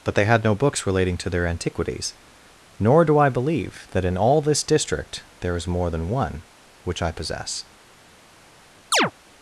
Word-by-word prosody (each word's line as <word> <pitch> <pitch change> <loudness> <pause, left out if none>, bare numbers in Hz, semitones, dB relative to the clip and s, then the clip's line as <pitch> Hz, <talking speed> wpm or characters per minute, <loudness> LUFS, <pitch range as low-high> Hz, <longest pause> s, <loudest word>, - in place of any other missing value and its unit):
But - - -3
they 105 - +4
had 115 0 +4
no 110 -1 +3
books 140 +5 0
relating 95 -2 0
to 100 - -5
their 85 -2 -1
antiquities 85 0 -4 0.7
nor 155 +12 +6
do 150 -1 +5
I 145 -1 +7
believe 135 +4 -3
that 95 -3 -1
in 90 0 -1
all 140 +10 +4
this 150 -1 +2
district 155 -1 -1 0.2
there 90 -1 -3
is 85 0 -6
more 90 -1 -2
than 80 +1 -5
one, - - -3 0.4
which - - -5
I - - -1
possess. - - -6
105 Hz, 165 wpm, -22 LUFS, 90-145 Hz, 0.7 s, I